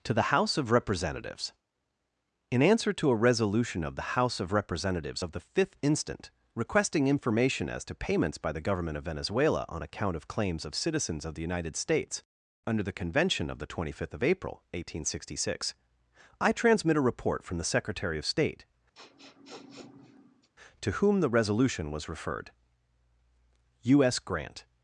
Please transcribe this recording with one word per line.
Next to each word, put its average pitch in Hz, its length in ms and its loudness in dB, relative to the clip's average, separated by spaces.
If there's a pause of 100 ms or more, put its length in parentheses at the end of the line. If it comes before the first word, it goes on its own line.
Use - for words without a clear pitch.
To 113 100 0
the 107 180 4
House 190 240 2
of 127 140 0
Representatives: 82 800 0 (960)
In 123 140 4
answer 208 280 6
to 156 200 2
a 110 100 4
resolution 113 640 4
of 69 120 -4
the - 220 -6
House 123 220 0
of 87 120 -4
Representatives 90 720 -2
of 87 100 -6
the 87 100 -10
fifth - 400 -2
instant, - 500 -2 (220)
requesting 139 540 0
information 127 600 2
as 64 180 -6
to - 100 -10
payments 92 420 -2
by 80 140 -4
the 78 100 -6
Government 87 340 -2
of 71 100 -8
Venezuela 85 640 0
on 80 140 -8
account 87 340 -4
of - 120 -10
claims 92 360 -2
of 76 120 -8
citizens 90 500 -4
of 78 80 -6
the 80 80 -8
United 82 340 -4
States - 460 -4 (420)
under 110 200 0
the 92 80 -4
convention 90 580 -2
of 64 80 -8
the 73 80 -8
twenty 80 260 -6
fifth - 220 -8
of 78 80 -6
April, - 400 -2 (100)
eighteen 85 320 -8
sixty - 380 -8
six, - 320 -4 (680)
I 202 120 2
transmit 214 440 4
a 135 120 4
report - 360 -2
from 90 140 -6
the 85 60 -4
Secretary 87 560 -2
of - 60 -8
State, - 400 -2 (2250)
to 104 100 0
whom 196 300 4
the 147 80 4
resolution 107 640 2
was 76 160 -6
referred. 73 440 -8 (1300)
U 135 220 6
S. 127 160 2
GRANT. - 460 -8 (180)